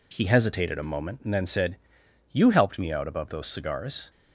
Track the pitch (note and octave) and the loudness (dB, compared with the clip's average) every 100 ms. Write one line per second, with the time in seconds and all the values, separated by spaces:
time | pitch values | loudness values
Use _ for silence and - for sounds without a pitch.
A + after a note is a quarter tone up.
0 | _ - F#2+ B2 A2 - F2 D#2 D2+ D2 | _ -4 4 4 4 0 -2 -2 -4 -6
1 | D#2+ B2 A2 G2+ F2+ G2+ F2 F#2 _ _ | -6 -8 -2 -2 0 0 -2 -4 _ _
2 | _ _ _ C3+ A#3+ F#3+ G2+ - E2+ D2+ | _ _ _ 4 6 6 2 0 -4 -4
3 | D2 D#2+ D2+ D#2+ D2 - D#2 C#2 A#2+ - | -4 -6 -6 -8 -8 -8 -6 -6 -6 -8
4 | - _ _ | -10 _ _